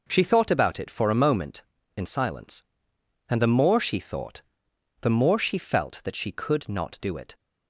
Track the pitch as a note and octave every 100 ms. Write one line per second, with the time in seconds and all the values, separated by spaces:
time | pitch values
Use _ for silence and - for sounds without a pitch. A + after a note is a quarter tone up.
0 | _ - F3+ A3+ A3 D3 G2+ - - -
1 | G#2+ A2+ D3 A2+ D2 - _ _ _ -
2 | F#2 - B2 C2+ G#1+ - _ _ _ _
3 | _ _ _ A#2+ A#2 A#2+ D#3 A3+ - F#2+
4 | - C#2 A1 - _ _ _ _ _ _
5 | B2 A#2 C3+ A3 - F#3 - G#2 C#2+ -
6 | - - G#2 - - D3+ - G2+ E2 -
7 | G2+ D2+ B1+ - _ _